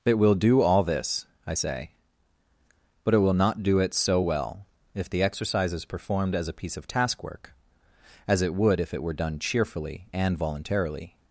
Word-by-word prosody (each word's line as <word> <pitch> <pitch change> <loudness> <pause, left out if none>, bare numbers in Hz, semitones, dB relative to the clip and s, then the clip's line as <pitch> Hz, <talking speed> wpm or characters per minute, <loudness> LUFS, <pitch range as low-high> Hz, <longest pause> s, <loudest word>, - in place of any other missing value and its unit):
It 120 -1 +5
will 105 -1 +6
do 120 +7 +5
all 95 +3 +5
this, 85 - -2 0.2
I - - -5
say; 65 -3 -3 1.1
but 110 - +1
it 110 - +8
will 95 -1 +4
not 100 +3 +2
do 95 -1 +3
it 95 -1 +1
so 90 -2 +3
well, 85 +3 -2 0.3
if 95 -3 -5
the 95 -1 -1
exercise 95 -3 0
is 85 -1 -6
performed 95 0 -3
as 85 -1 -2
a - - -5
piece - - -8
of - - -11
task 125 -1 0
work, - - -13 0.8
as 95 -2 +3
it 90 -2 -1
would 100 -2 +4
if 85 - -3
it - - -5
were 85 -1 -3
done 80 -1 -4
cheerfully 90 - -3
and 95 -1 0
voluntarily. 80 +2 -4
95 Hz, 190 wpm, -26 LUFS, 85-100 Hz, 1.1 s, it